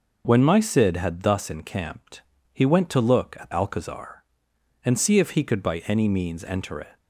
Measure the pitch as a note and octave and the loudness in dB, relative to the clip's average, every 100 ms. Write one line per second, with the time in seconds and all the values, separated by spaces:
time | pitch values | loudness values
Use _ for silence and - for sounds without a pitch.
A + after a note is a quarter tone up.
0 | _ _ - A#2+ C#3 G#3 G#3+ C#3+ G2+ E2+ | _ _ 2 4 6 4 4 2 2 2
1 | F2 F2 G#2 G2+ - D#2+ - G2 D#2+ - | -4 -2 0 0 -4 -12 -8 -8 -8 -12
2 | _ - _ _ _ - C3+ F3 F3+ C3+ | _ -20 _ _ _ 0 2 2 2 0
3 | A2+ B2 - - - E2+ G2+ - - - | 4 2 0 -14 -6 -4 -2 -4 -8 -12
4 | - - _ _ _ _ _ _ B2 B2 | -14 -20 _ _ _ _ _ _ -2 -2
5 | - G#3 - - - G#2+ F2+ E2 - G#2+ | 2 2 2 -2 -2 -2 -2 -4 -2 0
6 | A2 F#2+ F2 E2 E2+ F#2 - D2 D2+ _ | 0 0 -4 -8 -6 -8 -6 -12 -14 _